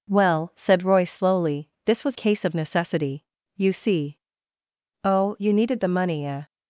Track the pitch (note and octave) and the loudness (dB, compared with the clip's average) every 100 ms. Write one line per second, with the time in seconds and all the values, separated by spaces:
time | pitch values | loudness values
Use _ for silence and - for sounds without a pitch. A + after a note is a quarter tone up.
0 | - G3+ F#3 D#3+ E3 - - F#3 F#3 F#3+ | 0 2 4 2 -4 -6 2 2 4 2
1 | F3+ - F#3 F#3+ E3 C#3+ D3+ _ - A3+ | 2 -2 0 2 0 -4 -8 _ -2 -2
2 | C#4+ - G#3+ G#3 F3 E3 D#3 F3+ E3+ E3+ | -2 -2 0 0 -2 -4 -2 -2 -2 -4
3 | C#3+ C#3+ _ _ _ - F#3+ F#3 A3+ F3 | -4 -6 _ _ _ -2 0 0 0 0
4 | C#3+ - _ _ _ _ _ _ _ _ | -2 -10 _ _ _ _ _ _ _ _
5 | G3 F#3+ G3 - G3+ G#3 A#3 B3 F3+ F3+ | 0 2 0 0 2 2 2 0 0 0
6 | F#3 D3+ C#3+ C#3 D3 _ | 0 -2 -6 -8 -12 _